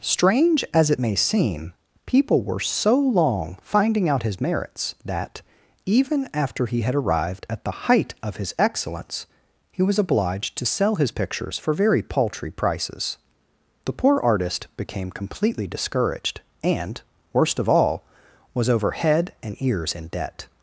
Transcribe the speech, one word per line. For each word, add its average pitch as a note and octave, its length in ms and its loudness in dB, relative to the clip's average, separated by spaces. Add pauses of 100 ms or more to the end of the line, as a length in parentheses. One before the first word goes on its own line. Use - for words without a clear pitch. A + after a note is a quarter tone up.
Strange C4+ 680 2
as D#3+ 160 6
it D3+ 100 2
may A2+ 200 0
seem, F2 560 0 (340)
people B3+ 340 4
were - 200 -4
so - 360 0
long C#3+ 680 0
finding G#3 460 2
out C#3 140 2
his G#2 180 -2
merits - 540 -4 (100)
that, - 380 -6 (440)
even C4 460 0
after C3+ 340 -2
he A2+ 160 0
had B2 120 0
arrived F#2 560 0
at G#2+ 140 -6
the - 220 -6
height A#3+ 360 2
of - 140 -6
his - 240 -6
excellence, - 680 -4 (460)
he F3+ 100 -2
was F#3+ 160 2
obliged G#2 560 0
to - 100 -6
sell G#3 300 0
his D3 160 2
pictures - 500 -4
for - 140 -2
very F3 300 2
paltry - 480 -2
prices. - 680 -4 (720)
The C3 80 -4
poor C#4 260 4
artist F#2+ 460 2 (100)
became F#2 340 -6
completely G#2+ 560 -2
discouraged, - 760 -4 (200)
and, G#2 380 -2 (320)
worst - 260 2
of G#2 80 0
all, G#2+ 380 2 (500)
was A#2+ 140 0
over G#2+ 220 2
head E3 420 0 (120)
and G#2+ 160 -8
ears G2+ 340 -2
in E2 140 -8
debt. - 400 -8 (140)